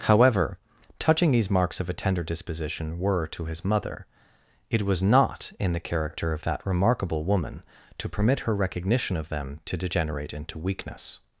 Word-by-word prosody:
However 110 - +6 0.4
touching 160 0 +4
these 115 -6 +3
marks 90 -3 +2
of 90 -1 -4
a - - -1
tender 95 -1 -1
disposition 80 -1 -3
were 95 -3 +1
to 80 +1 -7
his 80 +2 -4
mother, 105 +1 -1 0.6
it 115 -3 +1
was 100 -3 +2
not 125 +8 +4
in 90 -4 0
the 85 - -1
character 80 -1 -3
of 80 0 -4
that - - -3
remarkable 95 -4 +1
woman 95 -3 -1 0.3
to - - -4
permit 125 +6 +1
her 110 - 0
recognition 95 +2 0
of 80 0 -6
them 75 0 -6
to - - -3
degenerate 80 -5 -2
into 80 +2 -8
weakness. 95 +4 -2
90 Hz, 170 wpm, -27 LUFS, 80-100 Hz, 0.6 s, However